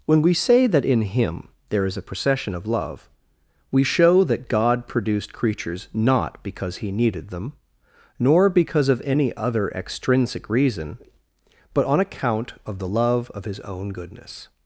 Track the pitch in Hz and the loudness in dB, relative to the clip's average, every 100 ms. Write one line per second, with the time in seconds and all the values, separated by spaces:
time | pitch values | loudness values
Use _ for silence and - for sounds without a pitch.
0 | - 156 160 175 - 247 254 160 123 120 | 4 4 4 2 4 4 6 2 2 0
1 | 101 113 98 85 - _ _ 104 95 98 | 2 0 0 -2 -12 _ _ -2 0 -4
2 | - - 139 131 - 90 101 113 76 69 | -8 -4 -2 -2 -2 -6 -4 -4 -4 -10
3 | _ _ _ _ _ _ _ 135 135 - | _ _ _ _ _ _ _ 0 2 4
4 | 170 180 165 113 135 110 117 123 - 123 | 6 6 4 0 0 0 2 0 -2 -4
5 | 107 104 - - 113 104 - 92 - 110 | 0 -2 -4 -2 -2 -2 -6 -8 -6 0
6 | 113 127 82 - 101 - 95 - 101 98 | 2 2 -2 -6 -12 -6 -8 -6 -6 0
7 | 117 92 98 87 113 - _ _ _ _ | 0 0 -10 -10 -10 -12 _ _ _ _
8 | _ _ 123 165 196 175 165 156 139 120 | _ _ 2 4 4 2 2 2 2 0
9 | 139 139 135 - 113 113 98 92 - - | 0 0 0 -2 -2 0 -2 -4 -8 -6
10 | - 131 120 - - 117 139 98 78 117 | 2 2 2 -4 -2 0 0 -2 -8 -10
11 | - _ _ _ _ _ _ - 131 151 | -18 _ _ _ _ _ _ -2 2 0
12 | 190 - 127 110 120 - - 95 92 107 | 0 -2 -2 -2 -4 -12 -12 -8 -2 0
13 | 120 123 120 104 101 95 - 92 101 92 | 2 0 -4 -10 -8 -10 -10 -8 -8 -8
14 | 85 - 82 - - _ | -12 -16 -18 -20 -20 _